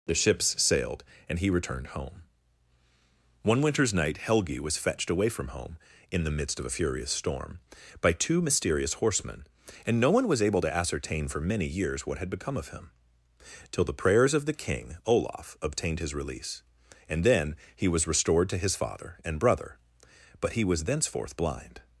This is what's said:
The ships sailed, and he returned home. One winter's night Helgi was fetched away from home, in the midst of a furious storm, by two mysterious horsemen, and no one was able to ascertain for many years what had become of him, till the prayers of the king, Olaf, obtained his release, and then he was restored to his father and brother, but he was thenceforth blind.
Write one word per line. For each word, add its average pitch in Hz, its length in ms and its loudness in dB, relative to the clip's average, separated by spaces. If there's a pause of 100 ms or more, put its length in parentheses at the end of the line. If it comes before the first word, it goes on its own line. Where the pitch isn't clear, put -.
The 82 80 0
ships - 460 2
sailed, 64 420 0 (260)
and 87 100 -2
he 98 100 2
returned 65 380 0
home. - 360 -10 (1200)
One 117 180 4
winter's 143 320 2
night 80 240 0
Helgi 95 420 0
was 76 180 -4
fetched - 320 -4
away 95 200 2
from 67 200 -6
home, 67 280 -10 (340)
in 87 120 0
the 78 80 0
midst 73 280 -2
of 73 60 -6
a 62 60 -6
furious 67 400 -2
storm, - 480 -6 (420)
by 87 100 6
two 165 300 2
mysterious 80 520 0
horsemen, 98 520 -2 (400)
and 117 140 2
no 127 120 6
one 247 160 4
was 139 140 2
able 104 200 4
to 78 140 -2
ascertain 78 520 -2
for 71 120 -6
many 90 260 0
years 71 400 -4
what 69 120 -4
had 90 120 -6
become 110 280 -6
of 78 120 -6
him, - 220 -16 (800)
till 92 140 2
the - 80 -4
prayers 117 400 6
of 147 120 0
the 151 80 -2
king, 60 520 -6
Olaf, - 560 2
obtained 78 380 -4
his 76 160 -4
release, 69 480 -8 (440)
and 80 160 -2
then 82 320 4 (200)
he - 120 0
was 82 200 2
restored 85 420 2
to 98 80 -4
his 90 180 -2
father - 480 -8
and 78 160 -4
brother, - 400 2 (600)
but - 140 -2
he 113 100 0
was 87 220 2
thenceforth 120 520 -4
blind. - 440 -4 (200)